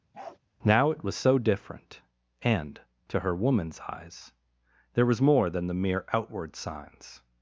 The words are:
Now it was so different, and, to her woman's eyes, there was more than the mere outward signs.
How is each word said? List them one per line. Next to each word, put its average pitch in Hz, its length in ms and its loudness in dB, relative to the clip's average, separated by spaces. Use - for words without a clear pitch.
Now 120 280 4
it - 120 -10
was 98 120 -4
so 131 240 2
different, - 640 -4
and, 80 400 -2
to 98 100 -2
her 90 160 -2
woman's 95 460 0
eyes, - 500 -14
there 120 120 4
was 120 160 2
more 131 300 6
than 90 160 -2
the 87 80 -2
mere 92 360 0
outward 104 440 -4
signs. - 680 -14